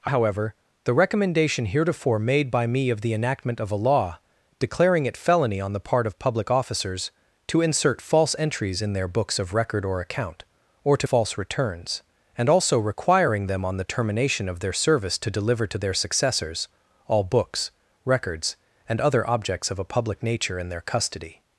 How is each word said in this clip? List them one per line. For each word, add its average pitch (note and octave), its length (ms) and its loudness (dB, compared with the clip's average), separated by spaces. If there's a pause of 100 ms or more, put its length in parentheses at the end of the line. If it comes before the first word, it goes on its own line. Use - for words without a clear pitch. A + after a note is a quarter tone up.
I A#2+ 80 -2
however, A2 500 0 (300)
the B2 80 2
recommendation E3 720 2
heretofore C3 560 0
made C3+ 280 2
by A#2+ 180 0
me B2+ 240 0
of G#2+ 100 -2
the A2+ 120 -2
enactment A#2+ 460 -2
of G#2 140 -4
a G#2 40 -2
law G#2 420 2 (420)
declaring E3+ 440 4
it A#2+ 120 -2
felony B2+ 440 2
on G2 120 -2
the G2+ 80 -2
part B2 260 0
of G2+ 120 -6
public A2+ 320 -2
officers G#2 600 -2 (360)
to E3 140 2
insert D#3 400 2
false D#3 380 4
entries G#2+ 420 -2
in G#2 120 -2
their F#2+ 140 0
books G#2 320 -2
of F#2+ 160 -4
record G#2+ 300 0
or F#2 160 -2
account F2+ 440 -8 (400)
or C#3+ 120 6
to - 120 -2
false A#2+ 340 2
returns, F#2+ 680 -6 (340)
and A#2+ 120 0
also E3 300 4
requiring G#2+ 680 2
them F#2+ 180 -2
on F#2+ 120 -2
the F#2 80 -4
termination A2+ 600 -2
of F2+ 140 -6
their F#2+ 120 -2
service A#2+ 460 0
to A2+ 120 -4
deliver G#2+ 360 0
to G#2 120 -6
their F#2+ 160 -2
successors - 760 -2 (380)
all G#2+ 180 2
books, - 480 -2 (320)
records, F#2+ 500 -2 (340)
and A2+ 120 0
other B2+ 280 2
objects A2 400 -2
of F#2+ 120 -4
a F#2 40 -4
public A2+ 380 -2
nature A2+ 380 -2
in F2 80 -6
their F2 140 -8
custody. - 600 -6 (160)